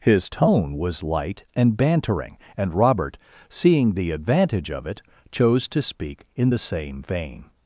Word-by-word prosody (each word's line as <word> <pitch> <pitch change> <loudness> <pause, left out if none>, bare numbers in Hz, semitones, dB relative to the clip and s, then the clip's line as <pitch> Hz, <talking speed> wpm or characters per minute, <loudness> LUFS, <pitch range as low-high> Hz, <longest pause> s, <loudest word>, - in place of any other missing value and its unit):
His - - +3
tone 70 0 +2
was 85 0 -4
light 80 +6 -4
and 120 -2 +4
bantering 135 - 0 0.2
and 95 -4 -3
Robert, 120 +8 +2 0.3
seeing 140 - +4
the 90 -3 -2
advantage 100 - 0
of - - -8
it, - - -8 0.3
chose 125 +1 +3
to 150 - -1
speak 75 - -8
in 125 +1 +2
the 120 -2 +1
same 75 -8 -6
vein. 85 -2 -7
100 Hz, 155 wpm, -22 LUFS, 80-125 Hz, 0.3 s, and